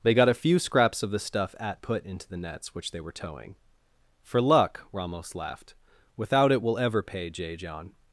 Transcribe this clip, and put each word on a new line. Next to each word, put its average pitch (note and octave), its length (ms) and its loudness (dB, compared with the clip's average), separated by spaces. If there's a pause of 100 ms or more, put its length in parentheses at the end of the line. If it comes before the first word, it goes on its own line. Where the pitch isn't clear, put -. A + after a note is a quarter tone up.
They A#2 100 6
got B2 160 8
a A#2+ 40 4
few E3 260 4
scraps - 440 2
of G2+ 80 -4
the G#2 80 -2
stuff - 400 -4
at G#2 240 -8
put A2+ 240 -4
into F#2+ 240 -10
the F#2 80 -10
nets E2 360 -10
which - 180 -10
they E2+ 100 -10
were D#2+ 100 -10
towing. C#2+ 440 -12 (680)
"For - 180 0
luck," B2+ 520 4
Ramos F2 420 -8
laughed. D#2 400 -10 (400)
"Without C3+ 360 4
it C3 100 4
we'll A#2 180 0
ever A2+ 240 2
pay F2 260 -8
J. E2 280 -8
John." E2 360 -12 (200)